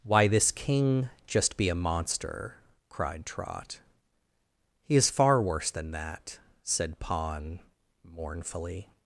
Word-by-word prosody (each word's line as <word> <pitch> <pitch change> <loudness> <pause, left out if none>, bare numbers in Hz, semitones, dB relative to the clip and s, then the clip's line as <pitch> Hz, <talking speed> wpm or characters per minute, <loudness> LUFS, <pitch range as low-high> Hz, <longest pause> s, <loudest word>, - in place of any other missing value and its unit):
"Why, 105 -1 +6
this 110 +1 +6
King 135 -2 +1 0.2
just - - +2
be - - +2
a 85 - -1
monster!" 85 -1 -3 0.3
cried - - -6
Trot. - - -9 1.0
"He 150 - 0
is 135 - +8
far 135 -2 +5
worse 95 - -1
than 80 -1 -9
that," 80 0 -10 0.2
said 80 -1 -1
Pon, 80 0 -6 0.4
mournfully. 85 +3 -10
85 Hz, 120 wpm, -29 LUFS, 80-110 Hz, 1.0 s, is